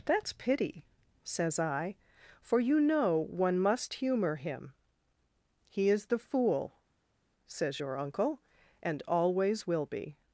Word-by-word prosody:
'That's 370 +8 +1
pity,' 260 +4 -1 0.4
says 165 -3 -1
I, 160 +4 -1 0.5
for 235 - +2
you 275 +5 +4
know 295 - +4
one 185 0 +2
must 205 +6 +1
humour 240 - +1
him. 140 -1 -8 1.0
'He 200 -1 +2
is 205 +1 +2
the 235 +2 +1
fool,' 240 - 0 0.7
says 140 +2 -3
your 135 -3 -5
uncle, 200 - -2 0.4
'and 155 -5 -3
always 190 +5 +2
will 165 -4 0
be.'" 150 +1 -9
190 Hz, 130 wpm, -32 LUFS, 160-240 Hz, 1.0 s, you